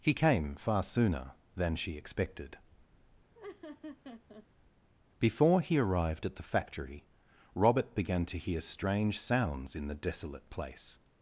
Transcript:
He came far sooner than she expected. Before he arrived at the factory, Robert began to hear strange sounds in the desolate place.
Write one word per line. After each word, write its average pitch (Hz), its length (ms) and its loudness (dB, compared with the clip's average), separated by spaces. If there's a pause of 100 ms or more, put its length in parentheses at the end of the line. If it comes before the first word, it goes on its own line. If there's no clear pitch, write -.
He 151 140 4
came 85 400 4
far 104 260 0
sooner 87 520 2 (220)
than 87 200 2
she 78 200 -6
expected. - 600 -6 (2500)
Before 156 420 4
he 156 180 2
arrived 90 460 2
at 95 120 -4
the - 60 -14
factory, 71 640 -6 (500)
Robert 117 400 4
began 90 320 2
to 90 120 -6
hear 82 240 -2
strange 101 560 0
sounds 78 580 -2
in 73 120 -6
the 73 60 -6
desolate 73 540 -6
place. - 500 -10 (240)